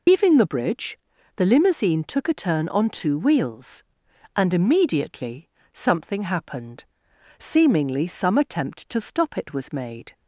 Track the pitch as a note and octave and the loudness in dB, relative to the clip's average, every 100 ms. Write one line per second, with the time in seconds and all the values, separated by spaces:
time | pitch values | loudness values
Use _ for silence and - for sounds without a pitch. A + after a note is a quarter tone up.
0 | - F#4 F#4+ D4 G3+ B2 B2+ A#3+ - - | 4 4 6 6 4 0 -4 -6 -8 -14
1 | _ _ _ - F#3 C4 F#4 E4+ F#3 D#3+ | _ _ _ -2 4 4 4 2 0 0
2 | D#3 C#4 - D#4 F#3 D#3+ D#3 G#3 A3 - | -2 -4 -2 -4 -2 -2 0 0 -2 -2
3 | D3+ C#3+ A#3 D4+ C3 A2+ - - _ _ | -2 0 2 2 0 -6 -18 -20 _ _
4 | _ _ _ - F#3 E3+ F#3+ F4 F4 D3+ | _ _ _ -2 2 2 4 4 2 0
5 | E3+ - A#2+ B2 _ _ _ - - E3+ | -2 -8 -10 -10 _ _ _ -4 0 0
6 | - G3+ F#3+ F3+ - B2+ A#2+ A#2+ - _ | -2 -6 -4 -6 -6 -12 -10 -16 -20 _
7 | _ _ _ _ - D#4+ D#4+ E3+ C#3 C3 | _ _ _ _ -2 2 4 4 0 -2
8 | F3 - F#3 A3+ D4 F3 C3+ - - A#3 | -4 -2 0 0 -2 -4 -6 -8 -6 -6
9 | - - G#3+ - - C#3 - C#3+ A#2+ A#2 | -4 -4 -4 -4 -6 -8 -6 -8 -8 -12
10 | - _ | -18 _